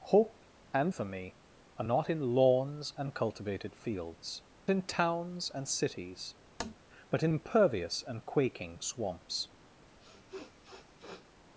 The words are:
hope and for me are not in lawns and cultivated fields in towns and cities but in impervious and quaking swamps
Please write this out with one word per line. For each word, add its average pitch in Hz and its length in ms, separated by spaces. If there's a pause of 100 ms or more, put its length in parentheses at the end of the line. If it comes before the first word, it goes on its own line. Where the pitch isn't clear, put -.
hope - 360 (320)
and 147 180
for 123 180
me 95 320 (400)
are 117 60
not 123 280
in 165 100
lawns 131 800
and 143 160
cultivated 101 640
fields 87 640 (280)
in 190 160
towns 170 680
and 135 140
cities - 680 (760)
but 135 120
in 160 100
impervious 147 760
and 117 240
quaking 90 560
swamps - 680 (2000)